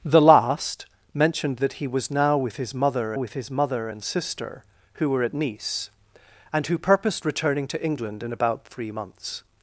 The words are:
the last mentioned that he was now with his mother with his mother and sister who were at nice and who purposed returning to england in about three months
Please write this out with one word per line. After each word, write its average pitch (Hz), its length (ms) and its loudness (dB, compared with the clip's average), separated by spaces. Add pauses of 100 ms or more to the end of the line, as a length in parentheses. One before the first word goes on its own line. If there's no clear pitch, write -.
the 156 180 6
last 143 640 6 (260)
mentioned 147 440 0
that 131 160 0
he - 120 -6
was 127 240 -4
now 143 260 2
with 131 200 -2
his 131 180 -6
mother 127 400 0
with 120 200 -6
his 131 180 -8
mother 131 380 -2
and 107 160 -10
sister - 580 -8 (320)
who 156 140 -2
were 131 140 2
at 120 120 -2
nice 143 580 -6 (640)
and 156 140 -2
who 165 140 -2
purposed 196 440 2
returning 143 440 -2
to - 160 -6
england 117 400 -4
in 117 80 -6
about 117 340 -2
three 110 240 -10
months - 540 -10 (200)